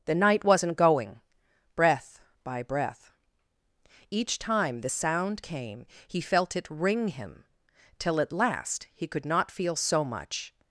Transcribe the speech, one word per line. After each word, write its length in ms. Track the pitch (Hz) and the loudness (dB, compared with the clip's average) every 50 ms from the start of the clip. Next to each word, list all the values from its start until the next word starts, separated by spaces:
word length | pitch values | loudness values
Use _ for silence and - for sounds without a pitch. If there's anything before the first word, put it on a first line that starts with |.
| _ | _
The 100 | - 156 | 0 2
night 280 | 170 202 208 208 208 - | 4 4 4 4 4 6
wasn't 340 | 202 196 175 - 170 165 | 6 6 6 4 -2 2
going, 440 | - 170 165 156 135 110 101 98 - _ _ _ _ _ _ _ _ _ _ _ | 6 6 6 6 4 0 -6 -12 -18 _ _ _ _ _ _ _ _ _ _ _
breath 460 | - 165 165 147 131 - - - - _ _ _ _ _ | 4 4 4 4 2 -2 -18 -20 -20 _ _ _ _ _
by 200 | 131 127 123 123 | -8 -6 -6 -6
breath. 480 | - 135 143 135 - - _ - - _ _ _ _ _ _ _ _ _ _ _ _ _ _ _ _ - - - _ | -4 -2 -2 -2 -2 -4 _ -20 -20 _ _ _ _ _ _ _ _ _ _ _ _ _ _ _ _ -20 -20 -14 _
Each 300 | 202 214 240 - - - | -6 -4 -4 -4 -6 -6
time 420 | - 220 220 214 190 143 120 120 | -4 -2 0 0 0 0 -4 -4
the 80 | 113 | -4
sound 560 | 131 - - - 160 160 170 185 202 214 202 | -4 -4 -2 -2 0 0 0 -2 -2 -4 -6
came 440 | - - 170 139 123 110 101 120 - _ - - - | -8 -10 -10 -10 -8 -10 -12 -14 -16 _ -20 -20 -18
he 140 | _ - 180 | _ -6 -6
felt 340 | 151 - 196 180 185 - - | -2 2 2 2 2 2 -4
it 140 | 180 - - | -8 -6 -8
wring 400 | 160 151 170 196 214 233 233 202 | -6 -2 0 0 0 0 -2 -4
him, 360 | 131 135 107 85 - - _ _ _ _ _ _ _ _ _ _ _ _ | -4 -6 -12 -12 -14 -20 _ _ _ _ _ _ _ _ _ _ _ _
till 220 | - 180 160 156 | -2 0 2 2
at 100 | 147 - | 0 0
last 560 | 160 175 233 247 190 - - - - - - _ _ | 0 0 0 0 0 -4 -6 -8 -10 -10 -10 _ _
he 140 | _ 170 | _ -10
could 180 | 151 - 156 - | -4 -4 -6 -2
not 260 | 147 160 175 - - | 0 0 0 0 -2
feel 240 | - - 185 170 165 | -4 -4 -4 -2 -2
so 300 | - - - 175 156 151 | -2 -2 0 0 0 0
much. 480 | 131 113 92 73 _ - - - - _ _ _ _ | -2 -6 -8 -8 _ -10 -10 -10 -14 _ _ _ _